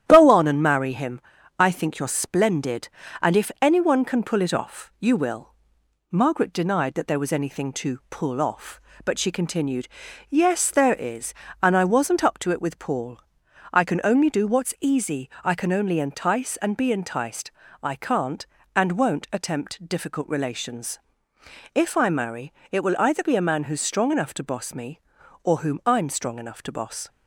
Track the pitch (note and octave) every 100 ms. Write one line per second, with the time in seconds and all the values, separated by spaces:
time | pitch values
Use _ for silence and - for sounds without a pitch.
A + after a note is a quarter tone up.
0 | - D#4 D4+ G3+ D#3 C#3+ D#3 C#3 C3+ B2+
1 | C3 B2 _ _ _ - F#3 F3 D#3+ -
2 | C#3 - - F3 G#3+ E3 C3 A#2 - -
3 | - - E3+ F#3+ G#3 - C#4+ F4 E4+ C4
4 | B3+ B3 - A3 F3+ C#3+ - - - _
5 | - E3 B2+ A2+ - _ _ _ _ _
6 | _ F3 C4+ D#4+ - - F3 G3 C3+ E3
7 | - D3 C#3 D3+ C#3 - C#3 C3 C#3+ B2+
8 | _ - D3 B2+ C#3+ - - - _ -
9 | - - F#3+ F3+ E3+ E3+ C#3+ B2+ - -
10 | - - - C#4+ F4+ F4 - - C4 G#3+
11 | B2 A#2 - - - - F#3 F#3 F#3 A#3+
12 | C#4+ F4 D#4 - - F3 E3+ - - C3
13 | A#2+ B2+ _ _ _ - - F3+ - F3+
14 | G#3 B3+ D4+ G3+ G#3 B3+ B3+ - C#4 C4+
15 | G3+ C#3 C3 - F#3 F3 F3+ F#3+ G3+ E3
16 | C#3 - F3 A3 B3+ - G#3 G#3 C4 G3+
17 | F3+ C3+ A#2 - - _ - - C#3+ C3+
18 | - A#3 C3 D#3+ - _ _ G3 F#3 F3+
19 | C4 D3+ - F3 - D3+ - - E3 E3+
20 | D#3 - C#3+ D3 C3 A#2 - A#2+ A#2 -
21 | _ _ _ _ - - - - E4 E4
22 | A3+ D3+ A#2 A#2 C3+ _ _ F#3+ F#3 -
23 | A#3 D#4 E4+ A3+ F3 D#3 C#3+ D3+ - G3
24 | B3+ D#4 D3 - C#3 B2+ - C3+ A#2+ D#3
25 | _ _ - - - D#3+ D#3+ C#3 - B3
26 | D#3+ - B2+ A#2 A#2 A2 - - A2 -
27 | - _